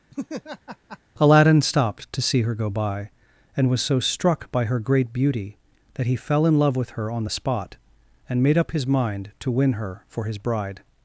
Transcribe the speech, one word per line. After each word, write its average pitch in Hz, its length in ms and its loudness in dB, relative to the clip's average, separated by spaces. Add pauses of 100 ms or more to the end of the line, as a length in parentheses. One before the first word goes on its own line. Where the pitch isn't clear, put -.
(1200)
Aladdin 151 440 6
stopped - 500 -4
to 131 80 -4
see 127 220 0
her 117 100 -2
go 107 160 -4
by, 101 400 -4 (460)
and 131 160 2
was 123 100 0
so 135 180 0
struck - 520 -2
by 123 140 0
her 120 140 -2
great 127 340 0
beauty 120 440 -2 (380)
that 131 100 -4
he 123 100 0
fell 151 300 0
in 156 140 4
love 143 180 2
with 127 140 -4
her 110 180 -6
on 117 160 -4
the 98 60 -4
spot - 480 -6 (500)
and 123 160 0
made 151 140 4
up 165 140 0
his 143 140 -2
mind 107 440 -2 (100)
to 127 120 -4
win 131 220 2
her 101 340 -8
for 107 180 -8
his 107 120 -6
bride. 101 440 -6 (240)